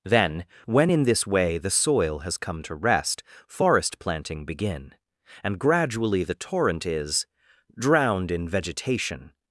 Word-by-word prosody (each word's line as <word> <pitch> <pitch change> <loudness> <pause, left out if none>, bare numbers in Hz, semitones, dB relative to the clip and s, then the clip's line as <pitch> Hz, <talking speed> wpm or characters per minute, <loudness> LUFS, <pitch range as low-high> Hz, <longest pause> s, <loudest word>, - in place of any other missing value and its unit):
Then, 90 -8 +2 0.2
when 145 +9 +4
in 165 -5 +4
this 120 -4 +3
way 90 -4 +1
the 95 +3 -5
soil 80 - +3
has - - -4
come 80 - -8
to 80 - -9
rest, 75 - +1 0.2
forest - - +2
planting 80 -1 -6
begin, 80 -4 -6 0.5
and 100 -2 -3
gradually 115 - +2
the - - -5
torrent 80 - -1
is 75 -2 -1 0.5
"drowned 120 - +3
in 85 -1 -3
vegetation." 95 +7 -4
95 Hz, 140 wpm, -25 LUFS, 80-120 Hz, 0.5 s, when